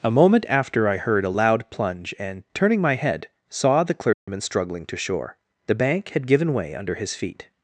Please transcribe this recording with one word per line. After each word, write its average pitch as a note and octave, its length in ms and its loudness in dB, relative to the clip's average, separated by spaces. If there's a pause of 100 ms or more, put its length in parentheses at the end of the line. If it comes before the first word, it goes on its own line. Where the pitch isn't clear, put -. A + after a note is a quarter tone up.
A A#2 60 2
moment F3+ 400 6
after B2+ 380 0
I G2 100 0
heard G2+ 260 0
a F#2+ 140 -2
loud A2+ 340 2
plunge, F2+ 480 -6
and, F#2+ 260 -10 (100)
turning G#3 260 2
my D3 160 2
head, G#2+ 320 -4 (220)
saw C#3+ 340 2
the E3+ 100 -2
clergyman G2 460 -2
struggling F2 460 -4
to - 100 -8
shore. D#2+ 400 -6 (300)
The A2 100 2
bank C#3 340 0
had C3+ 180 -4
given C#3+ 260 4
way D#2+ 200 -4
under F#2 200 -6
his - 220 -6
feet. - 340 -8 (140)